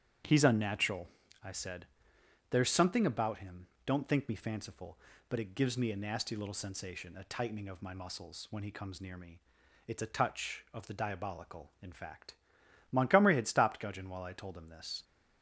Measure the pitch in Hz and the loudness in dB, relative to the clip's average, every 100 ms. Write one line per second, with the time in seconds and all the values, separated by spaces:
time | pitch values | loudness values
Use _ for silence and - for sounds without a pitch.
0 | _ _ - 151 139 110 104 95 - 92 | _ _ 4 8 8 6 2 0 0 -2
1 | 85 _ _ - 98 - 95 90 - _ | -8 _ _ -16 -12 -10 -8 -10 -12 _
2 | _ _ _ _ _ 123 123 - 175 240 | _ _ _ _ _ 4 4 6 6 6
3 | 190 113 110 104 98 90 90 _ - 139 | 2 2 -2 -2 -10 -14 -18 _ 0 0
4 | 131 143 - 104 113 107 - - 87 - | 2 0 2 -4 -4 -6 -8 -12 -14 -14
5 | - - _ 117 101 95 131 117 117 101 | -20 -20 _ -4 -4 0 0 0 -2 -2
6 | 104 117 - 107 104 101 101 95 95 87 | -4 -4 -4 -4 -6 -6 -6 -8 -8 -10
7 | 87 87 - - 120 107 98 92 95 92 | -12 -14 -10 -4 -4 -4 -8 -8 -10 -10
8 | 90 - 85 87 - 107 101 - 98 87 | -10 -10 -12 -14 -10 -8 -6 -8 -8 -8
9 | 92 90 87 85 _ _ _ _ - 110 | -10 -12 -14 -20 _ _ _ _ -10 -8
10 | 110 - 120 - - - - - - 101 | -6 2 2 2 -8 -10 -12 -14 -10 -6
11 | 104 92 101 82 85 85 71 _ 98 - | -4 -4 -6 -8 -12 -14 -16 _ -16 -12
12 | 82 78 - - _ _ _ - _ 131 | -14 -14 -20 -20 _ _ _ -20 _ 0
13 | 127 196 202 147 107 - 113 - 104 95 | 6 8 8 6 4 4 4 4 -8 -6
14 | 95 92 90 92 98 87 80 82 - - | -8 -8 -8 -8 -10 -10 -14 -16 -12 -12
15 | _ _ _ _ | _ _ _ _